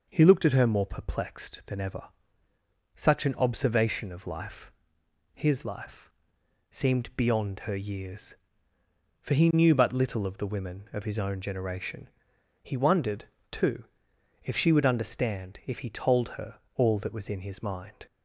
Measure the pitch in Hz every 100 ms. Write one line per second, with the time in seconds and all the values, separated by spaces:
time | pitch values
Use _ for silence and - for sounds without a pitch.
0 | _ - 160 190 156 131 120 104 98 -
1 | - - 95 - - - - 98 98 95
2 | - _ _ _ _ _ _ _ _ -
3 | - 147 139 - 123 120 127 113 113 -
4 | 98 87 - 80 98 - - _ _ _
5 | _ _ _ - 151 135 110 92 - -
6 | - _ _ _ _ _ _ - 135 127
7 | 117 - 117 113 104 95 - 98 98 98
8 | 95 95 - - _ _ _ _ _ _
9 | _ _ - 143 165 160 165 135 120 127
10 | 131 113 98 98 101 101 92 92 101 104
11 | 107 107 98 98 92 95 92 92 - 90
12 | 76 _ _ _ _ _ - 127 139 185
13 | 120 104 - _ _ - 160 113 - _
14 | _ _ _ _ - - 170 151 135 120
15 | 113 - 120 98 92 - - 120 117 -
16 | - 127 117 - 101 - _ - 120 104
17 | 101 110 - 98 98 95 107 92 92 _
18 | - _